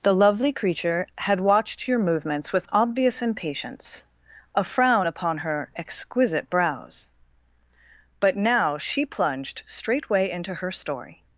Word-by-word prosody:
The 195 - +5
lovely 205 +8 +5
creature 175 - -1
had 200 -1 +1
watched 205 +5 +2
your 250 -1 +2
movements 155 -6 -1
with 185 -1 0
obvious 235 +3 +3
impatience, 195 - -3 0.5
a 200 - +3
frown 240 -2 +3
upon 165 0 -2
her 150 -2 -4
exquisite 195 +3 0
brows. 175 - -1 1.1
But 195 -1 +4
now 210 -8 +3
she 280 - 0
plunged 135 - -3
straightway 215 -6 0
into 175 +1 -6
her 180 +2 -5
story. - - -6
190 Hz, 125 wpm, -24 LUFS, 165-225 Hz, 1.1 s, The